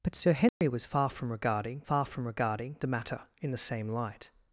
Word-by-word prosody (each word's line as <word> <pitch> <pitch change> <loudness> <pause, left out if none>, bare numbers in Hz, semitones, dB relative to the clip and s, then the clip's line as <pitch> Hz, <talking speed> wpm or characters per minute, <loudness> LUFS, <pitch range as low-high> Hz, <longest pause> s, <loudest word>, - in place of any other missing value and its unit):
But 180 - -2
Sir 175 - +6
Henry 190 -2 +4
was 120 -4 -2
far 140 -1 +2
from 125 -2 -6
regarding 115 +4 -2
far 145 -1 +2
from 130 -2 -6
regarding 115 +4 -2
the - - -1
matter 120 -3 -3 0.2
in 150 - -3
the 125 - -3
same 110 -1 +3
light. 115 -1 -5
125 Hz, 210 wpm, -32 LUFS, 115-145 Hz, 0.2 s, Sir